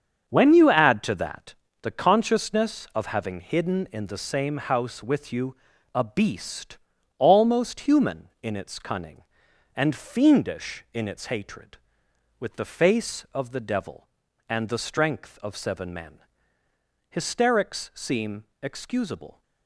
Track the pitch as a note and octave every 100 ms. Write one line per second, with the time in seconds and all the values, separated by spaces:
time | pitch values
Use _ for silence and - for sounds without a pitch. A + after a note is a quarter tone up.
0 | _ _ _ C3+ C4+ E4+ D#4 D#3 D3+ A2
1 | - F#2 D#2+ - - _ _ _ A2+ -
2 | F3 G#3+ - A3 - G#3+ A3 - - A2
3 | - G#2+ G2 F2+ E2+ D#3+ F3 F#3 F3+ A2
4 | G2 G2+ - C#3+ C#3 D3 - B2+ A#2+ -
5 | A2 C#3+ - B2 C3 - _ _ _ B2+
6 | A2 - G#3 F2 - - - - _ _
7 | _ _ C#3 G3+ A3+ A#3+ A#3 - - D4
8 | C3+ E2 E2 _ A2+ G2+ - - - G2+
9 | D#2+ C#2+ _ _ _ _ _ - D3 C3+
10 | - A3+ D4+ C4 G2 D#2 - - _ A#2
11 | G#2 F2+ - A2+ G2 - - - _ _
12 | _ _ _ _ A#2 - G#2+ - F3 A3+
13 | - - - C3+ B2 B2+ G#2+ G2+ E2 -
14 | _ _ _ _ _ A2+ A2 A#2 - -
15 | D#3 A#2+ - - G#2 - - F#2+ F2+ F2
16 | D#2+ - _ _ _ _ _ _ _ _
17 | _ F3 - - A#3+ A3+ F#3+ - - -
18 | - B2 G#2+ G#2 - _ C3+ - - B3
19 | G3+ F2 D2+ _ _ _